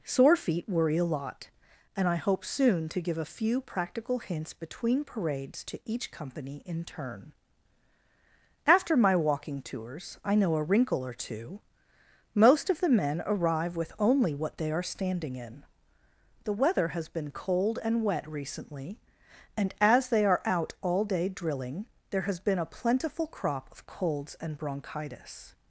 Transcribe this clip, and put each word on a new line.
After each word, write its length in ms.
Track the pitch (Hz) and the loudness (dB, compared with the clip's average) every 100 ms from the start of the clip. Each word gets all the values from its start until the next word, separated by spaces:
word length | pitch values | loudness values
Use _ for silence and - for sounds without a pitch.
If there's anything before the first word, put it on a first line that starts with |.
Sore 320 | - - 262 | -2 6 8
feet 320 | 330 - 165 - | 8 2 -2 0
worry 300 | 175 160 160 | 2 2 2
a 80 | |
lot, 440 | 175 151 139 - - _ _ _ _ | 2 0 -4 -12 -20 _ _ _ _
and 120 | - 180 | 0 0
I 80 | |
hope 280 | 170 - 190 | 2 0 0
soon 460 | - - 262 175 160 | -2 2 4 4 0
to 120 | 185 | -4
give 160 | 170 160 | -2 -4
a 80 | |
few 360 | 160 - 220 254 | -4 -2 0 0
practical 580 | - - 175 - - 247 | -2 -4 -4 -8 -4 -6
hints 340 | - 160 156 | -2 -6 -6
between 500 | - - - 233 262 | -10 -14 -4 0 0
parades 600 | 294 233 165 139 135 - | -2 -4 -2 -2 -6 -12
to 140 | - - | -10 -10
each 260 | - 240 - | -6 -6 -6
company 520 | - 139 147 131 143 | -8 -10 -8 -10 -10
in 180 | - 165 | -6 -6
turn. 500 | 170 - 131 104 151 _ _ _ _ _ _ _ _ _ _ _ _ _ | -6 -8 -8 -8 -14 _ _ _ _ _ _ _ _ _ _ _ _ _
After 320 | - 370 - 294 | 4 4 6 4
my 180 | 202 | 6
walking 460 | 185 151 143 - 139 | 4 2 0 -4 -8
tours, 560 | - 123 113 147 - - | -6 -8 -8 -12 -14 -8
I 100 | - | 0
know 200 | 208 190 | 2 2
a 80 | 160 | 2
wrinkle 420 | 151 208 247 147 | 2 2 2 0
or 80 | 127 | -4
two. 460 | 117 - 110 117 196 _ _ _ _ _ _ _ | -8 -8 -8 -8 -14 _ _ _ _ _ _ _
Most 360 | 202 226 294 - | 6 8 6 2
of 120 | 330 | 0
the 80 | 339 | 4
men 320 | 226 143 156 | 4 2 -2
arrive 500 | - 208 165 160 170 | -2 0 2 0 -2
with 180 | 175 165 - | -4 -6 0
only 340 | 202 277 190 | 2 4 2
what 240 | 143 156 - | 0 -6 -4
they 140 | 156 | -2
are 120 | 160 | -2
standing 520 | 180 - 185 185 151 | -4 -4 -4 -2 -4
in. 300 | 127 117 139 - _ _ _ _ _ _ _ | -8 -10 -14 -20 _ _ _ _ _ _ _
The 80 | - | -6
weather 360 | 208 277 381 170 | 0 2 2 0
has 180 | 165 156 | -4 -6
been 240 | 165 151 | -6 -6
cold 460 | - - 180 202 220 | -6 -2 2 2 0
and 200 | 226 233 | -2 0
wet 240 | 220 165 156 | 0 -2 -4
recently, 680 | 151 143 - - 143 147 214 _ _ _ - - | -8 -6 -10 -10 -10 -10 -12 _ _ _ -20 -10
and 180 | - 190 - | -4 -4 2
as 300 | 214 247 269 | 6 6 4
they 160 | 220 | 2
are 160 | 208 180 | 4 4
out 280 | - 180 160 - | 2 0 -2 -4
all 240 | 180 180 | 0 0
day 240 | 208 180 185 | 0 0 -2
drilling, 560 | 185 170 135 127 156 220 _ _ | -2 -4 -2 -4 -8 -10 _ _
there 120 | 196 | -4
has 180 | 202 175 | -2 -2
been 200 | - 185 | 0 0
a 60 | |
plentiful 640 | 165 - 233 262 294 - 311 | -2 -2 0 2 0 -4 -6
crop 420 | - 170 139 - | -2 -2 -2 -8
of 140 | - | -20
colds 500 | - - 175 147 143 - | -20 -4 -2 -2 -6 -8
and 160 | 165 147 | -8 -6
bronchitis. 960 | 151 139 - 151 151 - - - - _ _ | -6 -8 -8 -10 -8 -12 -16 -18 -20 _ _